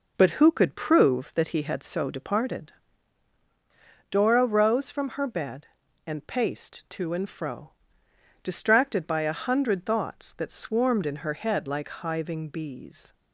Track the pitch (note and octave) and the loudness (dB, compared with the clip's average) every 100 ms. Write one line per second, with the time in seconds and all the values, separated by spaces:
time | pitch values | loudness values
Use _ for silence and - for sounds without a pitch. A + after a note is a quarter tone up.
0 | _ - F3+ - D#4+ - E3 - - D#4+ | _ 4 4 8 6 6 0 0 4 6
1 | D3+ B2+ C3 - D#3+ D#3 C#3+ D3 - F3 | 6 4 -2 -4 -2 -2 -4 -6 -4 -4
2 | C#3+ C#3 - G#3 B3 C#3+ D3+ _ _ _ | -4 -6 -4 -2 -2 -8 -10 _ _ _
3 | _ _ _ _ _ _ _ _ - _ | _ _ _ _ _ _ _ _ -20 _
4 | _ G3+ G#3 A#3+ B3 G#3 G#3+ A#3+ C4+ - | _ 2 4 4 4 4 4 2 -2 -6
5 | C#4 - C#4 F#3 C#3 C3 _ _ _ _ | -6 -4 -4 -4 -6 -8 _ _ _ _
6 | - D3+ - B3+ G#3+ A2 - - _ - | -8 -8 -6 -2 -2 -4 -14 -18 _ -6
7 | E3+ F3 G3 - D#3 A#2+ D3 _ _ _ | -4 -2 -6 -6 -8 -8 -14 _ _ _
8 | _ _ _ _ - - - A3 C#4 G3 | _ _ _ _ -8 -4 4 4 4 -2
9 | D#3 D#3+ D#3 D#3+ - C4 C4 F#3+ F#3 A3 | -2 0 0 -2 0 0 0 -2 0 -2
10 | C#3 - - - - - - A3 B3+ A3+ | -2 -8 -16 -8 -8 -8 -4 0 2 0
11 | D#3 C#3+ E3 D3 A3+ F3+ D3 C#3+ D3 - | -2 -4 -6 -4 -2 -2 -2 -6 -6 -8
12 | E3+ D#3+ D#3+ D#3+ D#3 D#3+ D#3 B2+ - - | -4 -4 -4 -6 -6 -8 -8 -10 -16 -20
13 | - _ _ | -20 _ _